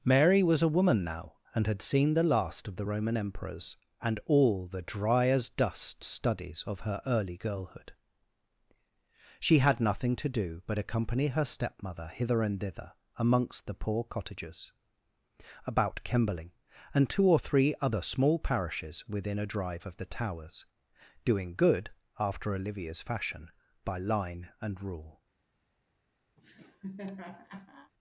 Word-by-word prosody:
Mary 150 +10 +7
was 165 -3 +4
a 160 -2 +4
woman 175 - +4
now, 80 0 -7 0.2
and 110 -2 0
had 105 -2 -1
seen 140 +7 +4
the 165 - +4
last 155 -8 +1
of 100 - -8
the 100 +2 -5
Roman 105 +2 -1
emperors 100 -3 -6 0.2
and 110 -2 -1
all 125 - +4
the 95 +1 -7
dry 110 +7 +2
as 130 -2 +4
dust - - -1
studies 85 - -1
of 100 -2 -6
her 100 -2 -4
early 105 -9 0
girlhood. 95 -2 -7 1.5
She 160 - +7
had 140 -2 +5
nothing 120 +2 +1
to 145 - -3
do 90 -9 -3
but 110 -1 -3
accompany 115 +6 -1
her 150 +2 +1
stepmother 95 - -3
hither 120 +7 0
and 105 -3 0
thither 95 -4 -8 0.2
amongst 120 +1 +2
the 105 - -6
poor 110 +2 -2
cottagers 115 - -9 0.9
about - - 0
Kemberling 105 -9 -1 0.4
and 140 -2 +4
two 195 -1 +5
or 170 -5 +7
three 140 +1 +3
other 115 -8 0
small 140 - +4
parishes 80 - -3
within 105 0 -4
a 105 - -2
drive 95 -3 -5
of 90 -3 -11
the 95 - -7
Towers, 85 -9 -7 0.6
"doing 95 -6 0
good," - - +3 0.3
after 105 0 -2
Olivia's 95 -4 -5
fashion, - - -5 0.3
by 95 -2 -4
line 90 -3 -3
and 100 -3 -6
rule. 80 -5 -10
105 Hz, 140 wpm, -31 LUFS, 95-125 Hz, 1.5 s, Mary